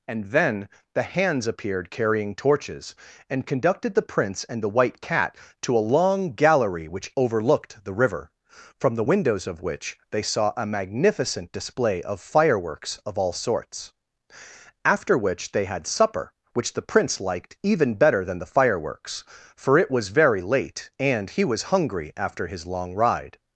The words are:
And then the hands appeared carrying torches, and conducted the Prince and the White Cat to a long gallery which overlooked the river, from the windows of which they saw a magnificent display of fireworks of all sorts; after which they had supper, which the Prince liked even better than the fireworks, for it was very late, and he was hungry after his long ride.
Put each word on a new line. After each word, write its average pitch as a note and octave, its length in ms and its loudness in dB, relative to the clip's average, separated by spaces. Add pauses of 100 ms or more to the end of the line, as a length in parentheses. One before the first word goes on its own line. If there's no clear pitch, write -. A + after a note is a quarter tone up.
And A2+ 240 -6
then A#2 360 2 (280)
the B2+ 80 0
hands D#3+ 420 -2
appeared G2 460 -4
carrying A2 420 0
torches, A#2 640 -2 (340)
and C3 160 -4
conducted F3 480 0
the G#3+ 80 2
Prince G#2+ 440 -2
and A2+ 180 -6
the G#2 120 -2
White B2 240 2
Cat C3 380 -2 (240)
to B2 160 0
a A2 100 2
long F3+ 460 2
gallery G#2+ 540 4
which F2 280 -10
overlooked A#2+ 680 0
the G2+ 80 -8
river, F#2 380 0 (480)
from B2 160 2
the A2+ 80 0
windows B2+ 440 2
of F2 160 -8
which E2 360 -6 (140)
they G#2+ 120 -2
saw G#2+ 320 0
a A#2 100 -4
magnificent G#2 880 -2
display G#2 500 -2
of G2+ 200 -6
fireworks G#2+ 840 0
of G2+ 140 -6
all F2+ 140 0
sorts; - 580 -6 (920)
after F#3+ 320 2
which G2+ 340 -2
they G#2 140 0
had F2 200 -6
supper, - 480 0 (200)
which - 220 -4
the - 100 -6
Prince - 340 0
liked F#2 440 -6
even D#3+ 320 2
better G#2 280 4
than F2+ 140 -4
the F2 160 -10
fireworks, F#2 680 0 (320)
for C#3 240 4
it G#3 100 2
was A#2+ 200 0
very A2+ 340 4
late, G#2 560 -2
and A#2+ 320 0
he G3 140 0
was A#2 280 -2
hungry F#2+ 420 -2
after G2 300 -6
his E2+ 220 -10
long F2+ 260 -6
ride. F#2+ 460 0 (160)